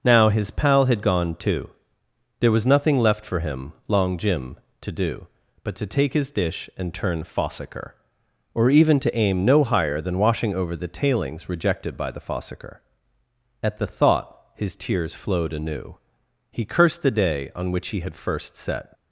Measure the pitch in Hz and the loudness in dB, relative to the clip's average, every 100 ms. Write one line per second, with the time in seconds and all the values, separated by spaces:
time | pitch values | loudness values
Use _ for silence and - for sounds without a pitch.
0 | 127 117 110 107 104 - 147 139 131 113 | 6 6 6 4 -2 0 2 4 4 2
1 | 104 90 85 82 104 80 - _ _ _ | 2 2 0 -2 -2 -2 -4 _ _ _
2 | _ _ _ _ 120 110 113 139 156 139 | _ _ _ _ 2 4 4 4 4 4
3 | 113 104 - 87 80 67 69 - - 101 | 4 2 -2 -4 -2 -6 -10 -14 0 2
4 | 92 87 104 82 64 - _ _ - 82 | 2 0 0 -2 -4 -14 _ _ -10 -4
5 | 87 64 - _ _ _ - 95 101 - | -4 -4 -14 _ _ _ -10 -6 -4 0
6 | 139 156 135 - 82 - - - 90 - | 0 0 -2 -2 -2 -4 -12 -6 -6 -4
7 | 95 82 80 - 78 - 71 - - _ | -2 -2 -4 -4 -4 -6 -10 -12 -14 _
8 | _ _ _ _ _ - 120 147 156 143 | _ _ _ _ _ 0 4 6 6 4
9 | 135 117 104 92 101 147 123 110 78 73 | 2 2 2 2 4 4 4 0 0 -2
10 | 82 90 107 117 110 92 87 85 85 - | -2 2 2 2 -2 -2 -4 -4 -8 -2
11 | 143 120 71 80 - 87 101 92 82 69 | 0 0 -2 -8 -8 -2 -2 -2 -6 -6
12 | 69 65 - 65 - - - - _ _ | -8 -6 -6 -6 -6 -12 -14 -18 _ _
13 | _ _ _ _ _ _ 110 - 101 - | _ _ _ _ _ _ -6 -2 -6 2
14 | 139 76 - - _ - 101 - - 95 | 2 2 -2 -20 _ -6 -4 -4 -2 -2
15 | 80 - - 90 80 76 78 71 - - | -2 -6 -2 -2 -2 -4 -4 -6 -10 -18
16 | _ _ _ _ _ - 107 - 170 - | _ _ _ _ _ -8 -4 2 2 2
17 | 139 107 92 73 69 - 92 90 - 98 | 0 2 0 0 -6 -6 -2 -2 -4 -6
18 | 85 - - 76 - - - 67 - _ | -6 -6 -4 -4 -6 -8 -6 -6 -8 _
19 | _ | _